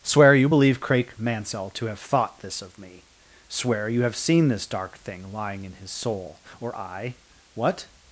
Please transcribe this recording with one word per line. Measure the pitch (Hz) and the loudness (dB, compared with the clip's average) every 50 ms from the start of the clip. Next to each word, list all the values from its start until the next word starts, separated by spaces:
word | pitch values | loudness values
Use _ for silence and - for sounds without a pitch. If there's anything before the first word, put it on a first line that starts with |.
| - | -4
Swear | - - 151 147 139 139 | 2 6 8 8 8 8
you | 135 131 | 8 6
believe | 143 160 147 139 135 127 127 | 6 6 6 6 6 4 2
Craik | - - 139 123 123 - - - | 0 0 0 0 0 -2 -6 -6
Mansell | 110 120 117 107 104 - - 104 95 98 | -4 -4 -4 -4 -6 -8 -8 -8 -10 -10
to | - - 117 | -8 -8 -8
have | 110 107 - | -8 -8 -10
thought | - - - 131 113 104 - - | -4 0 0 0 0 0 -6 -16
this | - 95 - - | -14 -12 -12 -12
of | 98 90 - - | -12 -14 -18 -20
me! | 98 92 90 90 _ _ _ _ _ _ - - _ | -20 -20 -20 -20 _ _ _ _ _ _ -20 -20 _
Swear | _ - - - 123 113 104 104 110 | _ -8 -4 0 0 0 0 -2 -2
you | 117 120 123 | 0 0 0
have | 120 110 | 0 -2
seen | - - - 165 170 160 | -2 0 2 4 4 4
this | 139 117 98 - | 4 2 -2 -4
dark | - - 98 95 95 - - | -6 -6 -8 -8 -8 -12 -14
thing | - - 95 90 92 98 101 | -14 -14 -14 -12 -14 -12 -10
lying | 107 107 101 98 98 98 | -8 -8 -8 -8 -10 -12
in | 92 90 | -14 -16
his | - 98 95 | -16 -14 -14
soul, | - - - 123 107 98 90 78 73 - _ - - - | -12 -6 -6 -6 -6 -6 -8 -14 -16 -20 _ -20 -16 -12
or | 117 120 - | -10 -10 -10
I" | 113 98 90 90 95 110 127 123 - _ _ _ - _ _ _ | -10 -12 -12 -10 -10 -10 -10 -12 -14 _ _ _ -20 _ _ _
"What?" | 110 117 156 190 - - - _ _ _ _ | -2 -2 -2 -2 -4 -14 -20 _ _ _ _